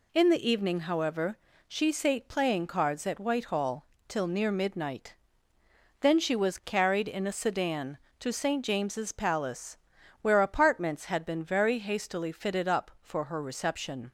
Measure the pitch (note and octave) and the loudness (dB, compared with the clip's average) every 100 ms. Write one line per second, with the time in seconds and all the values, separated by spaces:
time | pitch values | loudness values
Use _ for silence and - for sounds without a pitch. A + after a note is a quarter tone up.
0 | _ D#4+ F4 E4 A#3 A3+ G3 F3 E3 E3+ | _ 4 6 6 2 2 0 -2 -2 -2
1 | D#3+ D#3+ E3+ G#3+ _ _ _ - D#4 D4 | -2 0 -4 -4 _ _ _ 0 0 2
2 | D4+ C4+ _ D4 C4+ F#3+ E3+ F#3+ D3+ D3 | 0 0 _ 0 0 0 0 0 0 0
3 | F#3+ E3+ G3+ A#3+ - D3+ C3+ C3 _ _ | -4 -4 -2 -2 0 0 0 -4 _ _
4 | _ - F3 F#3 G#3+ G3 G3 F#3 D3 B2+ | _ -4 -2 0 0 0 -2 -2 -6 -6
5 | - - _ _ _ _ _ _ _ _ | -14 -20 _ _ _ _ _ _ _ _
6 | C#4 D#4+ - A3+ F#3+ - - G#3 F#3+ G3 | 4 4 2 2 2 0 -2 2 4 2
7 | G3+ G3 F#3+ - A3+ G3 F3+ D#3 C3+ C#3+ | 0 -4 -4 -2 -2 0 -2 -2 -6 -10
8 | _ _ B3 A3+ C#4 C#4+ B3 G3+ G3+ A3 | _ _ -6 -2 -2 -2 0 -2 -2 -4
9 | G#3+ - G#3 D#3+ C3+ A#2+ - - _ _ | -8 -4 0 0 -2 -6 -12 -18 _ _
10 | - _ G#3+ G#3 G3 - D#4 A#3+ E3+ D3 | -20 _ 4 4 4 4 4 4 -2 -4
11 | - F3 D#3+ E3 D#3+ F#3+ A3 A#3+ G3+ G#3 | -4 -4 -2 -6 -2 2 2 0 -4 -6
12 | - F3+ E3 - G#3 F#3 F3+ E3 - - | -4 -6 -6 -4 -4 -2 0 0 -2 -20
13 | - - C#3+ D#3+ C#3 B2+ E3+ D#3+ - C3+ | -6 -6 -4 -6 -6 -4 -4 -4 -8 -10
14 | A#2+ | -10